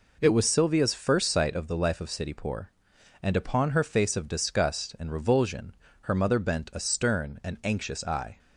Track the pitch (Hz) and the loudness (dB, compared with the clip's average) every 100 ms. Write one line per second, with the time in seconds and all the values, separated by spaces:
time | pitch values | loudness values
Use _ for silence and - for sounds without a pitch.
0 | _ _ 117 113 - - 160 156 127 - | _ _ 4 6 4 4 4 4 2 0
1 | - 156 - 90 76 87 80 85 85 82 | 2 2 2 2 0 -2 -4 0 0 0
2 | 85 - 73 - - 57 - _ _ _ | -6 -6 -8 -6 -6 -8 -10 _ _ _
3 | - - 98 90 - 127 147 147 - 113 | -20 -6 0 0 0 0 2 0 2 2
4 | 104 98 76 80 - - 78 - - - | 2 0 -4 -4 -2 0 0 0 -10 -8
5 | 82 78 80 131 113 71 - - - _ | -6 -4 2 2 2 -6 -12 -20 -20 _
6 | - 95 98 120 92 80 80 85 - - | -2 0 2 2 2 -2 -4 -8 -4 0
7 | 120 98 73 71 92 82 104 104 - 69 | 0 0 -2 -8 -10 -6 -4 -4 -4 -6
8 | 82 76 57 - _ | -4 -4 -6 -14 _